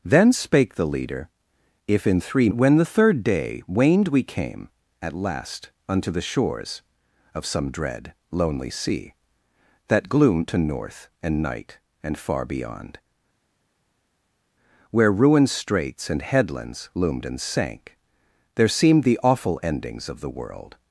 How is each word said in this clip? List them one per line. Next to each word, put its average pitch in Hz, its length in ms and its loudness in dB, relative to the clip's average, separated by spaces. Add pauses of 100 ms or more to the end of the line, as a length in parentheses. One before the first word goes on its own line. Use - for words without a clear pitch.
Then 175 300 6
spake - 420 2
the 85 120 -2
leader, 67 420 -6 (580)
"If 104 200 0
in 92 140 4
three 127 320 2
when 135 240 4
the 165 80 4
third 208 400 2
day 65 420 -2
waned 160 420 2
we 139 140 2
came, 53 460 -8 (340)
at 80 120 -8
last, 90 560 -8 (180)
Unto 95 220 -2
the 85 100 -2
shores 80 640 -4 (500)
of 78 140 -8
some 69 240 -4
dread, 64 420 -8 (180)
lonely 76 400 -2
sea, - 440 -8 (720)
That 104 200 0
gloomed 117 400 4
to 98 100 -2
north 69 500 -4 (120)
and 80 220 -2
night, 60 360 -8 (220)
and 76 160 -6
far 65 280 -6
beyond, 60 540 -10 (1900)
Where 110 220 4
ruined 139 360 6
straits - 600 -4
and 76 100 0
headlands 69 720 -2
loomed 73 300 0
and 64 160 -8
sank, - 560 -6 (600)
There 113 120 4
seemed 160 360 4
the 123 200 2
awful 123 380 0
endings 62 480 -6
of 62 100 -12
the 71 100 -8
world. 57 460 -14 (140)